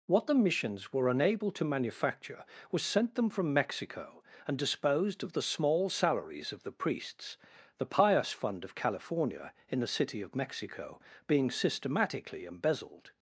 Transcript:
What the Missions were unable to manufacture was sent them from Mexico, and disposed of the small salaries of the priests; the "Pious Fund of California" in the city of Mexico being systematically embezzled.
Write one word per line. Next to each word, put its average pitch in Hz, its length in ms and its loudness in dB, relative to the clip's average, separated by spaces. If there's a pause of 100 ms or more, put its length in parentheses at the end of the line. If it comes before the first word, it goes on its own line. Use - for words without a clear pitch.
What 196 200 6
the 294 80 4
Missions 139 560 2
were 131 160 2
unable 185 440 2
to - 120 -2
manufacture 135 800 -2 (280)
was 170 120 0
sent 226 320 2
them 233 140 2
from 165 240 0
Mexico, - 720 -2 (240)
and 143 100 0
disposed 147 680 0
of 95 100 -6
the 139 80 0
small 165 480 2
salaries 80 640 -2
of - 120 -12
the - 80 -8
priests; - 680 -6 (400)
the 135 80 -2
"Pious 190 460 4
Fund 98 320 -4
of 95 120 -14
California" 104 760 -2 (140)
in 135 140 -2
the 120 60 0
city 127 340 -2
of 92 140 -10
Mexico 104 640 -8 (280)
being 135 240 4
systematically - 920 -2
embezzled. 87 680 -4 (220)